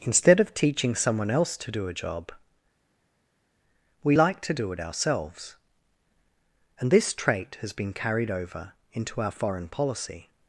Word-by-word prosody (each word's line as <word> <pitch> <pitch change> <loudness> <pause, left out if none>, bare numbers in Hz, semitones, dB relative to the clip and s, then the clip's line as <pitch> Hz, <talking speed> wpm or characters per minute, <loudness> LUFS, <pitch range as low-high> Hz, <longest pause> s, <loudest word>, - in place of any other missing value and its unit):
Instead 125 - +8
of 215 - +2
teaching 140 -5 +1
someone 110 -4 0
else 165 +7 +1
to 125 - -10
do 105 -4 -5
a 90 - -7
job, 85 -1 -8 1.7
we 145 0 +5
like 160 +5 +5
to 170 - -3
do 110 - -4
it 85 - -8
ourselves. 85 0 -4 1.3
And 125 - -1
this 205 0 +6
trait 95 -5 -2
has 110 - -7
been 100 -1 -7
carried 115 +1 -2
over 90 0 -8 0.2
into 115 +1 -6
our 105 -2 -2
foreign 95 -5 -5
policy. 135 - -5
110 Hz, 150 wpm, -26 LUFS, 95-145 Hz, 1.7 s, Instead